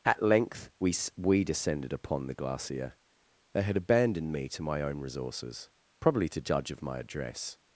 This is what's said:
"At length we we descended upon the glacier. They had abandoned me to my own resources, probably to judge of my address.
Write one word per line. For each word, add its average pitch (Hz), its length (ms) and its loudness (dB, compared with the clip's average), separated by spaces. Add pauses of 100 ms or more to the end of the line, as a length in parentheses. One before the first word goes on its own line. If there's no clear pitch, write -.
"At 110 200 4
length 110 560 4
we 92 160 2 (200)
we 95 280 6
descended 78 500 -2
upon 69 320 -4
the 65 80 -6
glacier. 65 600 -6 (600)
They 98 80 2
had 98 160 0
abandoned 98 540 2
me 69 180 -4
to - 140 -8
my 76 180 -2
own 71 180 -2
resources, 64 720 -8 (300)
probably 123 300 4
to - 120 -4
judge 71 300 -2
of 69 100 -10
my 65 160 -6
address. 62 640 -8 (160)